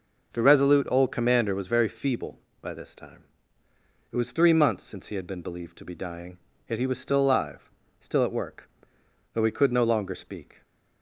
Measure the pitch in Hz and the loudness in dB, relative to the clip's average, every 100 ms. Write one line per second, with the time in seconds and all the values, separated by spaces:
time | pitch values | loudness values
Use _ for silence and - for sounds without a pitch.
0 | _ _ _ - 120 139 139 143 - 131 | _ _ _ 2 6 6 6 4 4 2
1 | 131 - 120 123 107 98 90 117 110 - | 2 0 2 2 0 -4 0 0 0 -2
2 | 139 110 82 - _ _ 92 82 78 - | -4 -2 -6 -12 _ _ -10 -10 -12 -16
3 | 71 76 _ _ _ _ _ _ _ _ | -18 -20 _ _ _ _ _ _ _ _
4 | _ 123 120 - 170 160 139 104 - 101 | _ -4 -2 0 2 4 2 2 -8 -12
5 | - 101 90 92 87 87 85 - 87 87 | -6 -6 -6 -8 -6 -8 -10 -12 -12 -8
6 | 92 85 90 90 _ _ _ 113 127 131 | -8 -8 -12 -14 _ _ _ -2 0 -2
7 | - 139 139 117 76 - _ _ _ _ | 0 2 4 2 0 -10 _ _ _ _
8 | - 143 120 117 82 - - _ _ _ | -2 0 0 -2 -6 -10 -20 _ _ _
9 | _ _ _ 117 110 110 139 120 117 110 | _ _ _ 0 0 2 2 4 2 2
10 | 95 92 - 92 - - _ _ _ _ | 0 -8 -8 -12 -12 -20 _ _ _ _